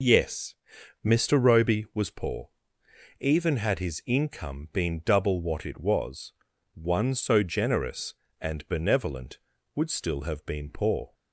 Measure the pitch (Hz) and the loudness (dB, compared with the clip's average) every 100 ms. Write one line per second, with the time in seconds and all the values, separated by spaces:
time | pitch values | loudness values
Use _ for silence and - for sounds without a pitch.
0 | 131 104 - - - - _ - - _ | 8 6 4 -10 -12 -16 _ -20 -20 _
1 | 107 117 - 143 123 117 113 107 107 107 | 2 2 4 4 6 6 4 0 -2 -4
2 | 104 - 76 60 - _ _ _ _ - | -4 -4 -6 -6 -10 _ _ _ _ -20
3 | - _ 135 160 165 135 107 90 87 78 | -20 _ 0 2 2 0 0 -2 -2 -6
4 | - 131 151 - 73 69 76 95 87 82 | -2 0 0 -4 -8 -8 -6 -2 -2 -2
5 | 92 101 101 92 82 78 78 - 87 98 | 2 2 4 0 -2 -4 -6 -4 0 0
6 | 60 67 - _ _ _ _ - 80 87 | -2 -10 -20 _ _ _ _ -10 -2 0
7 | 123 131 - 110 92 - 120 104 64 - | 0 -2 2 2 2 -2 0 0 -2 -8
8 | - - _ _ 80 78 - 82 87 131 | -12 -14 _ _ -6 -6 -4 -2 2 0
9 | 85 65 64 - _ _ _ - 160 - | 0 -6 -10 -16 _ _ _ -6 -4 -4
10 | - 71 76 76 - 76 73 - 107 80 | -4 -4 -4 -6 -6 -6 -8 -4 -2 -2
11 | - _ _ | -6 _ _